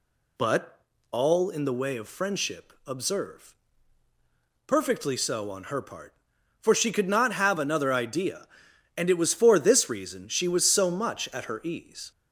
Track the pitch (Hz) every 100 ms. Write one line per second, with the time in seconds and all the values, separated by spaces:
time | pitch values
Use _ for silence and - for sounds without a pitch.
0 | _ _ _ - 113 139 - _ _ _
1 | _ 113 143 175 185 160 139 123 135 123
2 | 104 - 190 196 - 85 _ _ - 131
3 | 117 196 117 - - _ _ _ _ _
4 | _ _ _ _ _ _ - 294 277 220
5 | 143 127 - 117 104 95 92 139 98 87
6 | 73 _ _ _ _ _ - 208 233 202
7 | 185 208 247 180 196 180 143 156 135 127
8 | 120 135 190 80 - - - _ _ -
9 | 175 180 165 - 233 190 147 254 - 107
10 | 90 95 101 - 180 175 - - 180 175
11 | 226 113 - 127 - 220 165 170 - -
12 | - _ _